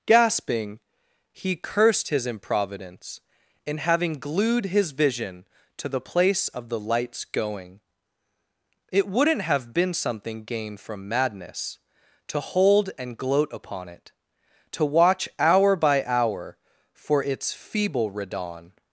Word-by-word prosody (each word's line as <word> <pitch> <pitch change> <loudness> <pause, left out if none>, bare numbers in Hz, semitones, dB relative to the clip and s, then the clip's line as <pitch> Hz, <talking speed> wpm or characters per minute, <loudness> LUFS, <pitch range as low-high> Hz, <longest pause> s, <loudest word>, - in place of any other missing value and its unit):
Gasping, 215 - +4 0.5
he 185 -1 -3
cursed 215 +5 +3
his 140 -5 0
improvidence, 100 -4 -5 0.4
in 150 0 -4
having 170 0 +1
glued 205 - 0
his 195 -3 +1
vision 120 -11 -1 0.3
to - - -5
the 130 -2 -3
place 185 +8 +2
of 120 -2 -10
the 115 -2 -2
light's 120 +3 -2
going. 100 -3 -5 1.1
It 200 +2 +3
wouldn't 285 +11 +2
have 135 -7 -1
been 180 +1 +1
something 110 - -4
gained 110 -2 -6
from 100 -1 -10
madness 110 -6 -3 0.5
to 150 - -2
hold 195 +5 +4
and 125 -3 -8
gloat 140 +3 +1
upon 90 -1 -9
it, 85 - -19 0.6
to 155 - 0
watch 170 +6 +4
hour 195 +1 +6
by 145 -4 +3
hour 120 -3 -1 0.4
for 145 -2 0
its 135 -1 -2
feeble 145 - -2
redawn. 90 -3 -8
135 Hz, 125 wpm, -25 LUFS, 110-180 Hz, 1.1 s, hour